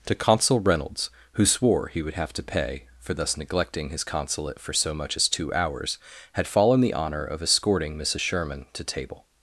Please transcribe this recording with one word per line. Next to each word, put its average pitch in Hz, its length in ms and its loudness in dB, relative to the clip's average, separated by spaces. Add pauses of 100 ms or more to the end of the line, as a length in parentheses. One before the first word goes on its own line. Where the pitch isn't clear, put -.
To 101 80 0
Consul 113 440 4
Reynolds, 85 520 0 (220)
who 104 120 4
swore 104 420 4
he - 140 -4
would 76 140 -6
have 80 180 -4
to - 100 -6
pay 67 420 -4 (140)
for - 140 -6
thus 82 240 -2
neglecting 80 520 -2
his 78 140 -6
consulate 73 560 -4
for - 140 -10
so - 200 0
much 76 240 -6
as - 100 2
two - 260 -2
hours, 78 440 -2 (360)
had - 140 -2
fallen 120 340 6
the 120 120 2
honor 76 300 -2
of 76 180 -6
escorting 82 560 2
Missus - 240 -4
Sherman 73 540 -4
to - 100 -10
table. - 420 -8 (180)